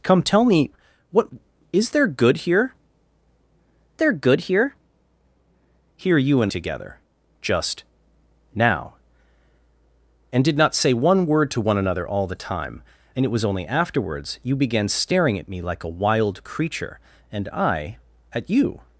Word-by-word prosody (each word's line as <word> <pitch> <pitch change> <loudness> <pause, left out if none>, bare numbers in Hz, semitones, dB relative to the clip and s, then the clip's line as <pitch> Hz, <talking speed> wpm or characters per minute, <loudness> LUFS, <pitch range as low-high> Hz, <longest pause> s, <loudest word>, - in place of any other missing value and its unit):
Come, 185 -2 +5
tell 210 +7 +5
me, 165 - +4 0.4
what - - +3 0.4
is 200 +7 +2
there 290 -2 +4
good 125 -2 +3
here 205 +9 +1 1.2
there 315 -2 +4
good 135 -1 +3
here? 225 +9 +1 1.2
Here 180 -3 +2
you 135 -1 +4
and 100 -3 0
together... 90 -4 -7 0.4
just - - -2 0.7
now - - +1 1.4
and 130 - +4
did 160 +2 +2
not 155 0 +4
say 135 -5 +4
one 175 +9 +3
word 155 -2 +2
to 120 - -2
one 110 -1 +1
another 90 -2 -2
all 100 -1 -2
the 95 - -8
time, 95 - -8 0.3
and 130 - 0
it 130 - -1
was 115 -1 -1
only 95 -4 -2
afterwards 70 +2 -3
you 130 +2 -2
began 115 -7 0
staring 155 - +2
at - - -14
me 90 -2 -9
like 90 0 -7
a - - -6
wild 105 +3 0
creature, 155 -1 -6 0.3
and 100 -1 -6
I 75 -1 -2 0.3
at - - -6
you. - - +1
130 Hz, 150 wpm, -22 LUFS, -, 1.4 s, Come